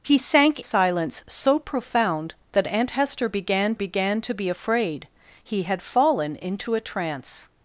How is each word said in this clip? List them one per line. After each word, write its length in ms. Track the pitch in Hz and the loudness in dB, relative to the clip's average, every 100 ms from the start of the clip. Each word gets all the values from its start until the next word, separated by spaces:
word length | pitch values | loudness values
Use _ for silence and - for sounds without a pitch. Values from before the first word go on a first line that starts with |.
He 140 | - 285 | 4 2
sank 420 | - 294 294 294 | 6 4 4 2
silence 640 | - 208 185 175 165 - - | -2 2 2 2 -2 -6 -14
so 320 | - 269 302 | -2 2 2
profound 760 | - 262 - 240 214 156 160 - _ | 0 -6 -2 0 2 0 -6 -12 _
that 140 | 202 190 | -2 0
Aunt 240 | 208 247 | -2 -2
Hester 360 | 269 277 - 226 | 0 -2 0 -2
began 480 | 202 185 196 208 | -2 0 0 0
began 480 | 220 196 196 190 214 | -2 -4 -2 0 -2
to 140 | - | -2
be 160 | 202 185 | -4 -2
afraid 580 | 175 - 233 196 147 - _ _ - | -4 0 0 0 -4 -12 _ _ -20
he 220 | - 208 | -4 -4
had 180 | 175 190 | -2 -4
fallen 540 | - 247 302 233 147 | 0 4 4 2 -2
into 400 | 151 180 196 - | -4 -6 -6 -2
a 60 | 226 | -2
trance. 680 | 220 202 165 139 - - - _ | -2 -6 -4 -6 -10 -16 -18 _